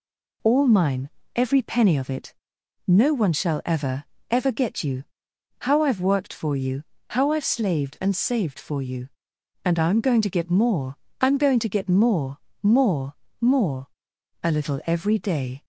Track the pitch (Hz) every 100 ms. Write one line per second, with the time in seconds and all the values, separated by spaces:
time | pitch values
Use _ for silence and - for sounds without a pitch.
0 | _ _ _ _ 220 254 285 208 156 131
1 | 135 - - - 247 277 - 240 208 147
2 | 131 135 - _ _ _ _ _ - 180
3 | 277 277 196 156 175 151 - 160 139 131
4 | - - _ 247 269 226 247 - 147 131
5 | - _ _ _ _ _ 254 302 302 190
6 | 185 196 190 - 151 139 131 135 - -
7 | _ 247 285 302 - - 208 160 139 -
8 | 196 190 - 240 165 - - 143 127 127
9 | 127 _ _ _ _ _ 180 165 160 214
10 | 262 240 202 175 165 180 240 180 131 139
11 | - _ 262 277 285 254 208 202 185 185
12 | 240 185 135 139 _ _ 202 240 247 147
13 | 135 - - _ 240 277 180 131 135 _
14 | _ _ _ _ 170 151 147 135 - 170
15 | 196 214 202 156 127 131